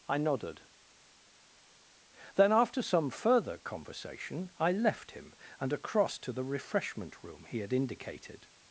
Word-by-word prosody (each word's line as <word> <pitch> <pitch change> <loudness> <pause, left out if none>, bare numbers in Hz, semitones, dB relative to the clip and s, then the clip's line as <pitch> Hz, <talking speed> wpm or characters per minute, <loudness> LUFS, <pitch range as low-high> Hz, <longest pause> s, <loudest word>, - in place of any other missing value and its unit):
I 140 - +1
nodded. 145 -5 -1 1.7
Then, 195 +2 +8
after 240 +3 +5
some 165 - +2
further 235 - +3
conversation, 180 0 -8
I 165 +2 +4
left 215 +3 +1
him - - -15 0.3
and 135 +1 -2
across 200 +7 +1
to 125 - -6
the 130 +1 -4
refreshment 140 +1 -4
room - - -15
he - - -5
had 100 0 -6
indicated. 130 0 -4
155 Hz, 130 wpm, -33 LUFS, 135-210 Hz, 1.7 s, Then